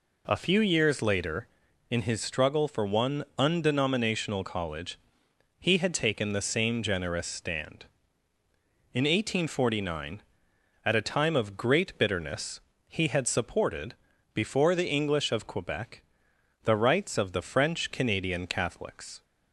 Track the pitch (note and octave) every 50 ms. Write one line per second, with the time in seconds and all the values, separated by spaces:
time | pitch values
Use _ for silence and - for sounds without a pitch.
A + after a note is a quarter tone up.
0 | _ _ _ _ _ - G#2 - - - F3+ G#3+ A3 G3 E3+ D#3+ D#3 D3+ C3+ -
1 | A#2 G#2+ G2+ F2+ E2+ E2 D2+ F#2 - _ _ _ _ _ _ _ _ _ A#2+ A#2
2 | G2 B2 A2+ G2+ - - - - C3 C#3 D3 D3+ D3+ C#3+ - - G#2+ G2 G2+ A2
3 | A#2+ C3+ C#3+ D3 - - _ - C3 D3+ E3+ F3 D3+ D#3 D3 C#3+ C#3 C3+ C3+ B2
4 | A#2 A2 A2 - - - G#2 G2 F#2 - - F#2 E2+ D#2+ D2+ D#2 E2+ - - _
5 | _ _ _ _ _ _ _ _ _ _ _ _ - E3+ F#3 F3+ E3+ F#3 D#3+ -
6 | - A2 G2+ - A2 G#2 G2+ G2+ - - - A#2 A2+ A#2 A#2 A#2 G#2+ G#2+ G2 F#2
7 | F#2 F2 E2+ E2+ E2+ - - - _ F#2 E2+ D#2 D#2 - - - - - _ _
8 | _ _ _ _ _ _ _ _ _ _ _ _ _ _ _ _ _ _ _ B2+
9 | C3+ D3+ E3 G3 G#3+ - - F#3 E3+ D3 - - B2+ A#2+ A2 G#2+ G2+ F2+ E2 D#2
10 | C#2+ D2 F2+ F#2+ _ _ _ _ _ _ _ _ _ _ _ _ _ G#2+ G#2+ A2
11 | G#2 - - C#3+ D3+ E3 E3 C3+ G#2+ G2+ G2+ F#2 - A#2 C3+ E3 F#3+ - - -
12 | A2+ G2+ G2 F2 D#2+ D2 D2+ - - - - - _ _ _ _ _ _ - -
13 | E3 D3+ - C#3+ B2 - - B2+ A2+ - - G#3+ A3 C#3 C#2+ D2 D2+ A2+ - _
14 | _ _ _ _ _ _ _ A2 G#2+ - - C3 D3 E3+ F#3 E3+ F3+ - D3 C#3+
15 | D3+ D3 D3 D3 - - B2 A2 - - - G2+ E2+ - D2+ D#2 A2+ _ - -
16 | _ _ _ _ _ _ _ _ _ _ _ _ _ - A2 G#2 A2 B2 D3+ G3
17 | G3+ - - - G#2 F#2+ F2+ F2+ - - - C3 C#3 D#3+ E3+ - - - - -
18 | C3+ A#2 G2+ F#2+ F#2 F#2 F2 F2 F2+ - - - F2+ E2+ - - - - - -
19 | - - - - _ _ _ _ _ _